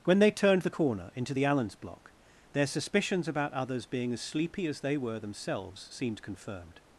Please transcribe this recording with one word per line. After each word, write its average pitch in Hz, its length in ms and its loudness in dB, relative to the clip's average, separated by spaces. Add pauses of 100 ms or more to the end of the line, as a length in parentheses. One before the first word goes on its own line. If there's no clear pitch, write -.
When 180 140 6
they 208 140 8
turned 196 320 4
the 175 80 0
corner 110 480 0
into 127 180 -4
the 135 120 2
Allen's 139 300 2
block - 380 -16 (400)
their 139 140 2
suspicions 180 600 -2
about 147 260 -2
others 127 320 -4
being 123 280 -2
as 113 80 -4
sleepy 165 460 -4
as 143 140 -6
they 143 160 -2
were 113 220 -4
themselves 104 720 -8
seemed 113 320 -4
confirmed. 92 600 -12 (180)